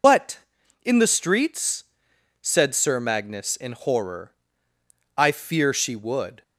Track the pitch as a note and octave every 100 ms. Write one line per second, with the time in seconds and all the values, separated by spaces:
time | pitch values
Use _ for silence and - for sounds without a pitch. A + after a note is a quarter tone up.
0 | C4+ B3 - - _ _ _ _ - A#3+
1 | A3+ - E3+ G#3 D#4 - - - _ _
2 | _ _ _ _ - - C#3+ - D3+ B2+
3 | A#2+ A2 G#2 G#2 - - B2+ A#2 - A#2+
4 | F#2+ F2+ F#2+ _ _ _ _ _ _ _
5 | _ - D3 D3 - E3 C#3+ C3 - A2+
6 | G#2+ C3+ F#2 A#2+ _